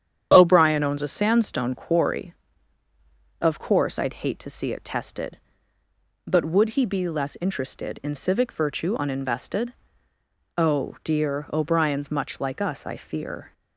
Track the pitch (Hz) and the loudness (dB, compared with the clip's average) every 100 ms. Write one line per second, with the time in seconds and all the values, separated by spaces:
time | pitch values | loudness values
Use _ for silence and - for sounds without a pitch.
0 | _ _ _ 180 175 180 156 151 147 143 | _ _ _ 8 10 6 6 2 0 -2
1 | 147 - 208 233 214 - 123 127 - 170 | -4 -2 2 2 0 -2 -4 -4 0 2
2 | 151 62 170 - _ _ _ _ _ _ | 2 -2 -8 -18 _ _ _ _ _ _
3 | _ _ _ _ 165 156 - 190 127 - | _ _ _ _ 0 0 0 2 2 -2
4 | 135 - 143 - 143 - 131 - - 127 | -4 -4 -6 -6 -10 -8 -6 -6 -6 -6
5 | - - 76 - _ _ _ _ _ _ | -6 -8 -8 -10 _ _ _ _ _ _
6 | _ _ - 175 165 180 220 269 226 190 | _ _ 0 0 2 2 2 0 -2 -2
7 | 175 151 143 - 185 - - - - - | -2 -4 -6 -4 -4 -4 -8 -8 -8 -6
8 | 147 147 - 196 247 - 151 - 165 220 | -6 -4 -2 0 -2 0 -2 -2 -4 -2
9 | 147 135 131 120 - 196 240 _ _ _ | -2 -2 -2 -4 -4 -4 -4 _ _ _
10 | _ _ _ _ _ - 165 147 - - | _ _ _ _ _ 0 2 2 -2 -6
11 | - 151 151 139 147 156 151 165 151 143 | -2 0 0 -2 -2 -2 2 2 2 0
12 | 143 151 123 - 135 131 202 135 - - | -2 -4 -4 -4 -6 -2 -4 -4 -10 -12
13 | - 156 - - - _ _ | -8 -8 -6 -10 -12 _ _